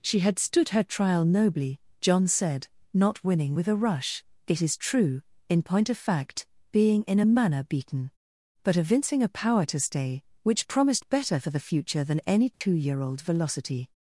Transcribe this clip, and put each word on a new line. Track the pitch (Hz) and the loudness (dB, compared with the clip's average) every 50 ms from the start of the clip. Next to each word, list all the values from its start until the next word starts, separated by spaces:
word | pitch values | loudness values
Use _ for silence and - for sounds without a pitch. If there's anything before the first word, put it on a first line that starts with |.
She | - - - 202 | -4 0 0 2
had | 175 208 185 - | 2 2 0 0
stood | - - - 349 320 - | -4 0 2 0 0 2
her | 196 220 202 | 0 -2 -2
trial | _ - - 202 190 180 170 165 | _ -2 0 0 2 2 2 4
nobly, | 170 180 202 220 208 160 151 139 131 135 - - - - _ | 4 4 4 2 2 0 0 -4 -4 -6 -10 -14 -20 -14 _
John | - 185 180 185 190 | 2 2 4 4 4
said; | 175 - - 202 165 139 131 - - _ - - _ - | 2 0 0 0 -2 -2 -4 -8 -12 _ -20 -20 _ 0
not | 185 196 208 202 - - | 2 2 2 0 -2 -2
winning | 185 185 160 147 139 143 | 0 0 2 0 0 0
with | 160 175 | -2 0
a | 208 214 | 0 -2
rush, | 202 226 233 175 135 135 - - - _ - - - _ | 0 0 -2 -2 -2 -4 -8 -10 -10 _ -20 -20 -20 _
it | - 170 156 | -4 -2 0
is | 170 156 - | 0 -2 -2
true; | - - - - 262 208 143 131 135 _ - - - _ | -4 -6 -2 0 2 2 2 0 -4 _ -14 -20 -20 _
in | - 180 170 | 0 0 0
point | 160 - 180 202 220 247 | 2 2 0 0 0 0
of | 240 | -2
fact, | - - - 185 147 131 - - - - _ _ - - _ | -4 -2 -2 -2 -2 -2 -6 -10 -14 -14 _ _ -20 -20 _
being | - 214 214 214 214 208 214 | 2 2 4 4 2 0 0
in | - 196 202 | 0 2 2
a | 214 | 4
manner | 220 233 254 240 185 147 135 139 | 4 4 4 4 2 0 -2 -2
beaten; | _ 160 139 - - - 131 127 135 _ _ _ _ _ _ _ _ _ _ _ | _ -4 -4 -4 -4 -6 -6 -6 -8 _ _ _ _ _ _ _ _ _ _ _
but | 196 175 | 0 2
evincing | 180 165 160 226 277 285 - 294 269 | 2 2 2 2 0 2 0 -2 0
a | 240 | 0
power | 196 - - 214 226 240 214 160 | -2 -4 -4 -2 0 2 2 0
to | - - 143 | 0 -2 -4
stay, | - - - 143 135 131 127 135 _ - - _ _ | -4 -4 -4 -4 -4 -4 -6 -8 _ -16 -20 _ _
which | 214 233 - - - | -2 0 0 -4 -2
promised | - 269 277 277 247 - - _ | 0 2 2 2 2 -2 -2 _
better | - 277 269 - 185 | -4 -2 -2 -2 -2
for | 135 - 156 | -2 -2 -2
the | 143 147 - | -4 -4 -4
future | - 170 151 - - - 151 143 | -2 -2 -2 -2 -2 -4 -4 -2
than | 147 151 156 - | 0 -2 -2 0
any | - 196 214 247 254 | 2 2 2 2 0
two | _ _ - 202 175 | _ _ -2 0 0
year | 160 143 143 139 135 | 0 0 -2 -2 -4
old | 139 131 131 131 | -4 -6 -6 -6
velocity. | - - 170 165 165 143 - 143 127 - 135 123 127 _ _ _ _ | -4 -2 -2 0 -2 -2 -4 -8 -6 -6 -6 -6 -8 _ _ _ _